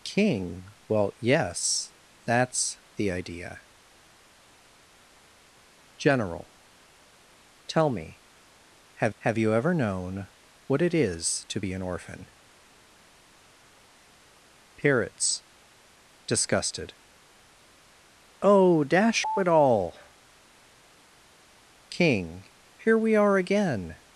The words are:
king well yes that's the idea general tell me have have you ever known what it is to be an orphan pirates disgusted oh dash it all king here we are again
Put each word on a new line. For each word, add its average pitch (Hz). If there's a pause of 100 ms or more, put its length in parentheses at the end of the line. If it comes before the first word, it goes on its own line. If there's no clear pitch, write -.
king 92 (200)
well 104
yes 120 (320)
that's - (160)
the 101
idea 87 (2250)
general 110 (1160)
tell 160
me 87 (680)
have 113
have 110
you 110
ever 123
known 95 (380)
what 139
it 175
is 92
to 107
be 95
an 95
orphan 90 (2500)
pirates - (840)
disgusted - (1500)
oh 185
dash 190 (120)
it 190
all 127 (1900)
king 98 (280)
here 226
we 220
are 202
again 175 (120)